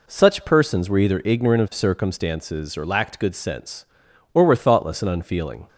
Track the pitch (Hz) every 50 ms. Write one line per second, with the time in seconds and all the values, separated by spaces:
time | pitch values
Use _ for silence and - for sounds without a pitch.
0 | _ _ - - 202 202 - - - - 160 156 147 - - 92 87 98 101 98
1 | 101 101 95 90 - 104 117 120 123 120 117 117 110 101 - - - 98 92 -
2 | 107 95 90 - - 85 80 80 - - 82 78 76 73 - 78 76 85 98 104
3 | 110 - - - 110 98 90 - - 92 71 62 - - - - - _ _ _
4 | _ _ _ _ _ _ _ 165 180 170 135 - - 135 117 107 - 80 - -
5 | - 98 87 85 85 - 92 87 80 71 57 55 85 _ _